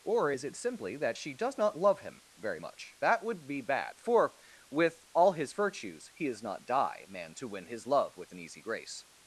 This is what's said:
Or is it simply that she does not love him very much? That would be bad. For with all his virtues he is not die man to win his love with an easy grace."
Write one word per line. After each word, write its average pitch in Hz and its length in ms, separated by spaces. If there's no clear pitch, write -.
Or 190 280
is 135 160
it 131 100
simply 214 420
that 127 220
she - 160
does 240 240
not 208 220
love 190 220
him - 220
very 92 240
much? - 420
That 190 240
would 196 220
be 139 160
bad. 110 380
For 214 360
with 160 420
all 175 200
his 151 200
virtues 117 640
he 160 120
is 110 140
not 104 240
die 120 420
man 87 280
to 135 120
win 95 200
his 113 180
love 117 320
with 90 140
an 90 80
easy 80 220
grace." 95 440